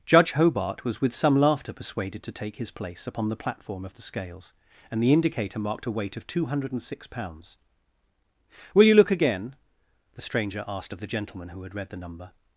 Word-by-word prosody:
Judge 165 +1 +8
Hobart 120 - +2
was 120 -3 -4
with 130 -3 0
some 145 -3 +4
laughter 145 0 +3
persuaded 95 +3 -8
to - - -9
take 105 0 -9
his 115 - -7
place 90 -1 -10
upon 110 -2 -3
the 110 - -3
platform 95 -3 -8
of 95 - -13
the - - -17
scales, 90 -1 -9 0.4
and 115 - -2
the 125 +4 +6
indicator 120 - +1
marked 105 +2 -5
a 120 - -2
weight 105 -3 -5
of - - -11
two 170 -3 -2
hundred 140 -1 -3
and 125 -2 -4
six - - -9
pounds. 85 +1 -11 1.2
"Will 205 +3 +10
you 215 0 +8
look 210 -1 +9
again?" 135 - 0 0.6
the - - -13
stranger 105 -2 -3
asked 100 -2 -8
of - - -10
the 105 - -9
gentleman 100 -5 -7
who 95 +2 -13
had 95 +1 -14
read 100 -2 -8
the - - -11
number. 90 +1 -13
110 Hz, 210 wpm, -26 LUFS, 95-140 Hz, 1.2 s, Will